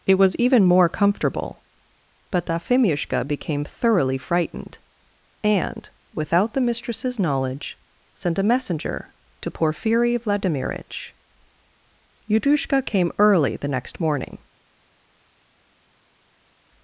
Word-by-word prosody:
It 190 Hz, 0 st, +5 dB
was 190 Hz, -1 st, +4 dB
even 245 Hz, -4 st, +5 dB
more 180 Hz, -1 st, +6 dB
comfortable. 200 Hz, +3 st, -1 dB, 0.7 s
But 180 Hz, -2 st, 0 dB
Afimyushka 170 Hz, -, +1 dB
became 145 Hz, 0 st, -3 dB
thoroughly 145 Hz, -, +1 dB
frightened 170 Hz, +6 st, -3 dB, 0.6 s
and 210 Hz, -4 st, 0 dB, 0.2 s
without 170 Hz, +8 st, +1 dB
the 270 Hz, -, 0 dB
mistress's 240 Hz, 0 st, -1 dB
knowledge 135 Hz, -6 st, -2 dB, 0.3 s
sent 175 Hz, 0 st, -2 dB
a 195 Hz, -, +1 dB
messenger 220 Hz, -, -1 dB, 0.3 s
to -, -, -5 dB
Porfiry 230 Hz, +9 st, +1 dB
Vladimirych. 200 Hz, -, -3 dB, 1.2 s
Yudushka 275 Hz, +3 st, +2 dB
came 180 Hz, -5 st, 0 dB
early 200 Hz, -9 st, +4 dB
the 145 Hz, -, -5 dB
next 130 Hz, +5 st, -4 dB
morning. 150 Hz, -4 st, -2 dB
190 Hz, 95 wpm, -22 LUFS, 155-230 Hz, 1.2 s, more